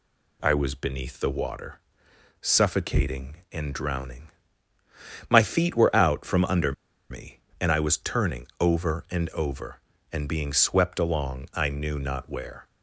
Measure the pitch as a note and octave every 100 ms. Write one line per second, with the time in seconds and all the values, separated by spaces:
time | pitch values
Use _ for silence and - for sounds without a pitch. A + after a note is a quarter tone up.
0 | _ _ _ _ - D2 C#2 C2 C#2 C2
1 | B1 - C#2 C2+ B1+ G1+ G1+ - _ _
2 | _ _ _ _ - - G2+ G2 - C#2
3 | C2 C2+ C2 C#2+ _ D#2+ D2+ C2+ C#2+ C2+
4 | C2+ B1 D2+ _ _ _ _ _ _ -
5 | - - - A#2 A2 - E3+ A#2 A2 G#2+
6 | E2+ D2 - F2+ F2+ F2+ D2 C#2+ _ _
7 | _ - - - _ - F2+ D#2 D#2 -
8 | - B2 G2 A#1+ B1 _ F2 E2 F2 D#2+
9 | - F2+ E2 E2+ D2+ B1+ A1+ - _ _
10 | _ D#2 D2 D#2+ C#2+ C#2+ - F#2+ F2+ -
11 | E2+ D#2+ C#2 C2 C2+ - D2+ C#2+ D2 D2
12 | C2+ C2+ C2+ C#2 A#1 - - _